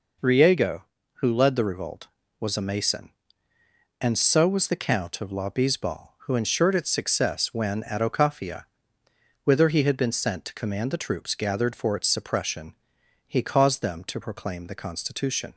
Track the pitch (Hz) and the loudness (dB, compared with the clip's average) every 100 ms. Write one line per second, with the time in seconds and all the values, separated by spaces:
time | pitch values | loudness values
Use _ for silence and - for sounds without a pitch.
0 | _ _ 131 127 165 180 98 82 _ _ | _ _ 4 8 8 6 2 0 _ _
1 | _ - 127 117 135 127 107 90 82 - | _ -2 0 4 4 4 -2 -2 -8 -10
2 | - _ _ _ 107 - 98 101 - - | -18 _ _ _ -4 -2 -2 -2 -2 -6
3 | - _ _ _ _ _ _ _ _ _ | -10 _ _ _ _ _ _ _ _ _
4 | 123 113 - 156 175 196 - 175 - 110 | 0 2 2 4 4 0 -2 -4 0 -2
5 | 90 - 98 95 98 127 135 - 90 78 | -2 -8 -6 -4 -4 0 0 0 -4 -6
6 | - _ - 123 110 - 175 190 - - | -14 _ -4 -2 0 2 2 2 -2 -4
7 | - - 120 73 - 117 104 104 - 107 | -2 0 0 0 -4 -2 -2 -2 -4 -2
8 | 113 - 147 - 92 85 - _ _ _ | -2 2 0 0 -10 -10 -14 _ _ _
9 | _ _ _ _ - 135 160 156 139 135 | _ _ _ _ 2 4 4 4 2 2
10 | 120 - 117 92 - - 107 101 123 - | 0 0 -4 -4 -10 -6 -4 -2 -2 -4
11 | - 87 - - 104 101 120 - 110 104 | -4 -6 -4 -4 -2 0 -2 -2 -2 -2
12 | - - - 101 - - 80 _ _ _ | -2 -4 -2 -4 -2 -8 -12 _ _ _
13 | _ _ _ 131 - 143 139 - 101 82 | _ _ _ -4 2 4 4 2 -4 -4
14 | - 117 113 - 101 90 87 101 95 85 | -8 -8 -10 -8 -8 -8 -8 -8 -8 -8
15 | - - 135 - 87 | -10 -4 -4 -4 -6